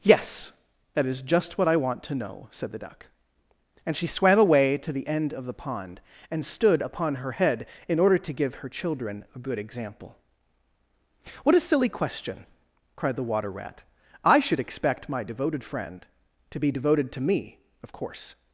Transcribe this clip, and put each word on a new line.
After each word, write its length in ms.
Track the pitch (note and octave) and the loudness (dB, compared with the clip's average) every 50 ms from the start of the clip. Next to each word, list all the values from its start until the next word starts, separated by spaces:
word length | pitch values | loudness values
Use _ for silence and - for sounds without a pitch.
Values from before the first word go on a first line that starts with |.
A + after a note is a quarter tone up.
| - | 10
"Yes, 480 | G3 G#3 - - - - - - - _ _ _ _ _ _ _ _ _ | 8 8 8 6 -6 -8 -8 -10 -12 _ _ _ _ _ _ _ _ _
that 100 | D#3 C3+ | 0 0
is 160 | C3 C3 C3 | 0 -2 -4
just 360 | C3 B2+ E3+ F3 F3 - - | 0 2 2 2 2 0 -2
what 100 | - F#3 | 0 2
I 100 | D#3+ E3 | 2 4
want 260 | E3 C3 B2+ B2 - - | 2 0 -2 -4 -6 -6
to 120 | - D3 | -6 -6
know," 320 | C3 A2+ F#2+ - G2 - - | -6 -6 -6 -10 -14 -18 -16
said 220 | - - - G#2 | -10 -8 -8 -8
the 80 | G2+ G#2+ | -8 -10
Duck; 300 | G2 F2 - _ - _ _ _ _ _ _ _ _ _ _ _ _ _ _ _ _ | -12 -14 -16 _ -20 _ _ _ _ _ _ _ _ _ _ _ _ _ _ _ _
and 100 | E3+ D#3 | -6 -4
she 120 | - F3 | -4 -4
swam 320 | D#3+ - - F#3+ F#3+ F#3+ G#3 | -4 -2 4 4 6 8 8
away 400 | G#3+ F3+ D#3 C#3 C#3 C3+ C#3 C#3+ | 8 8 8 6 6 6 2 0
to 160 | - E3 C#3 | -4 -4 -6
the 120 | C3+ - | -4 -4
end 280 | - D#3 D#3 D#3 C#3+ - | -2 -2 -2 -2 -2 -4
of 100 | C#3 B2+ | -6 -8
the 80 | B2 | -10
pond, 480 | - - - D3 B2 G#2 F#2+ F2+ F2+ - _ _ - - - _ | -10 -8 -8 -8 -8 -8 -8 -12 -14 -18 _ _ -20 -20 -12 _
and 160 | D#3+ D#3+ C#3 | -6 -6 -6
stood 340 | - - - A#3 G#3+ F3 C#3+ | -8 -2 2 4 4 4 4
upon 360 | - C3 - - E3+ D#3 C#3+ | 0 -4 -4 -4 -4 -4 -4
her 160 | B2+ C3+ C3 | -4 -6 -8
head, 340 | B2 - F#3 D#3+ B2 A2+ A2+ - - - - | -2 0 0 0 0 -2 -6 -16 -18 -18 -4
in 140 | - E3+ D#3 | -2 2 4
order 160 | F3+ G3+ F#3+ | 4 4 4
to 160 | F3 - - | 2 0 -4
give 220 | C#3 C3 D3 C3 B2+ | -4 -2 -2 -4 -4
her 140 | - - B2 | -8 -14 -10
children 560 | - - - F3 D#3 B2+ B2 G#2 G2+ G#2 - _ _ | -8 -6 -4 -4 -4 -4 -6 -8 -8 -8 -12 _ _
a 20 | B2+ | -10
good 200 | A#2+ C3+ B2 G#2 | -6 -6 -6 -6
example. 600 | G#2+ G#2 - B2 A#2 G#2 G2 _ - G#2 - _ _ _ _ _ _ _ _ _ _ _ _ _ _ _ _ _ _ _ _ _ _ - - - - | -6 -8 -8 -8 -8 -8 -10 _ -18 -18 -18 _ _ _ _ _ _ _ _ _ _ _ _ _ _ _ _ _ _ _ _ _ _ -20 -20 0 4
"What 100 | C4+ F4 | 4 4
a 60 | F4 | 4
silly 300 | - - D#4 C#4 B3+ A3+ | 4 4 2 2 2 0
question!" 560 | - - E3+ C3 - - - - F#2+ F#2+ G2 _ _ _ _ _ _ _ _ _ _ | 0 -2 -4 -4 -4 -8 -8 -8 -10 -10 -14 _ _ _ _ _ _ _ _ _ _
cried 200 | - - C#3 B2+ | -4 -4 -2 -2
the 120 | C3 B2+ A#2 | -2 -4 -2
Water 240 | A2 G#2+ G#2 G2+ | -2 -2 -2 -4
rat. 300 | F#2 G2 G2 - - - - _ _ _ _ _ - - - | -8 -10 -12 -12 -14 -18 -20 _ _ _ _ _ -20 0 4
"I 160 | E3+ A3+ D4 | 4 6 6
should 200 | - - E3 - | 4 2 0 -2
expect 500 | A#2+ - - - - C#3+ B2+ - - - | -2 -6 -6 -2 0 0 0 -2 -6 -8
my 120 | C#3 B2+ | -6 -6
devoted 400 | G#2 G2 A#2 A#2 C3+ E3 D#3 C3 | -6 -6 -4 -2 -2 -2 -2 -4
friend 440 | A2+ - - B2+ G2 - F2+ F2+ - _ _ _ _ _ _ _ _ _ | -8 -6 -6 -6 -6 -6 -10 -16 -18 _ _ _ _ _ _ _ _ _
to 100 | - D3+ | -6 -2
be 140 | D3+ C#3+ | 0 0
devoted 400 | B2 C3+ A#2+ D3 D3+ D3 C3+ C#3+ | 0 0 2 2 2 2 2 -2
to 80 | - B2+ | -4 -4
me, 380 | C3 D#3+ G3+ D3 G2 - - _ _ _ _ _ | 0 0 0 0 -2 -6 -18 _ _ _ _ _
of 100 | - - | -20 -18
course." 440 | - - - - - - - - - _ _ _ | -10 -10 -10 -10 -10 -14 -16 -16 -18 _ _ _